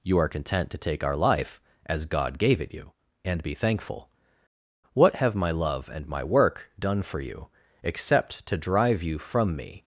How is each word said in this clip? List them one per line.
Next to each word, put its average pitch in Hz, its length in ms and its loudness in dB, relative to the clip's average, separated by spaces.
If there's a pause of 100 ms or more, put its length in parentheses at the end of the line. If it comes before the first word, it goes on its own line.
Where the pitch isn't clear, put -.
You 92 140 4
are 80 100 4
content 80 440 -2
to - 60 -8
take 76 260 -4
our 71 120 0
life 85 460 0 (240)
as 78 200 -2
God 71 320 -2
gave 107 240 2
it 65 120 -8
you, - 180 -14 (340)
and 87 180 -2
be 76 100 -6
thankful. 107 560 -4 (840)
What 165 220 6
have 117 200 2
my 90 160 2
love 78 420 -2
and 76 140 -8
my 71 160 -4
work 98 460 2 (100)
done 101 220 0
for - 180 -6
you, 64 280 -10 (360)
except - 640 2
to 98 100 0
drive 95 460 2
you 78 160 -2
from 107 360 0
me 58 300 -12 (160)